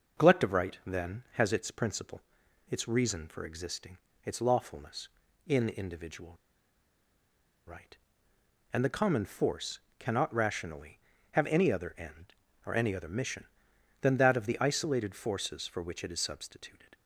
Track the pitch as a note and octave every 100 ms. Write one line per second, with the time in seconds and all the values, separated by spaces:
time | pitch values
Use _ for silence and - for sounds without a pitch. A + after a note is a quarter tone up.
0 | _ - D#3 F#3 G#2+ F#2+ F#2 - - F#2
1 | F2 A2 - - A2 A2 - - A2+ -
2 | - - _ _ _ _ _ A#2+ - A#2
3 | A#2+ F#2 D#2 - E2+ E2 F2 - F2+ F#2
4 | _ _ - - A#2 B2 - D2 D2 -
5 | - _ _ _ - C3+ A2+ - F#2+ E2
6 | E2 - E2+ E2+ _ _ _ _ _ _
7 | _ _ _ _ _ _ - E2+ - -
8 | _ _ _ _ _ _ _ A#2+ B2+ -
9 | G#3+ C3+ G2 - C3 D2+ - - _ _
10 | - A#2 D#3 A#2 G#2+ - F2 D2+ E2+ -
11 | _ _ _ - D3+ D#3 F3+ F#2 F2 -
12 | D#2+ D2+ F2 - _ _ G2+ G2+ A#2 F#2+
13 | D#2 G#2 B2+ - - _ _ _ _ _
14 | C3+ B2+ C3 B2+ G2+ A2+ C#3 - D#3+ B2+
15 | G#2 - A#2 G2 - D2+ - F#2 E2+ E2
16 | F2+ E2+ - D2+ - - - - - -